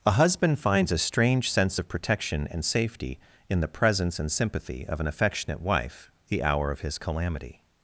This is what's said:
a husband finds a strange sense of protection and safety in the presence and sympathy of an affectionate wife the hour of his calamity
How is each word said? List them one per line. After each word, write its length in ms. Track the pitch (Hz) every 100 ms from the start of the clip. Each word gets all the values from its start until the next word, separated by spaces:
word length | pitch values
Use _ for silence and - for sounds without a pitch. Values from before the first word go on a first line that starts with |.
a 80 | -
husband 460 | 101 170 185 170 147
finds 340 | 104 98 87
a 60 | 87
strange 540 | - - 117 127 -
sense 280 | - 95 -
of 120 | 87
protection 580 | 90 - 107 - 76 73
and 120 | 85
safety 560 | - 117 113 - 65 - _ _ _
in 100 | 92
the 80 | 80
presence 500 | - 113 101 87 87
and 140 | 76
sympathy 540 | - 113 80 - 64 -
of 140 | 76
an 60 | 78
affectionate 520 | - 104 - - 76
wife 500 | 90 87 60 - - _ _
the 120 | 101
hour 300 | 73 73 71
of 80 | 69
his 180 | 76 -
calamity 640 | - 80 87 76 60 - _ _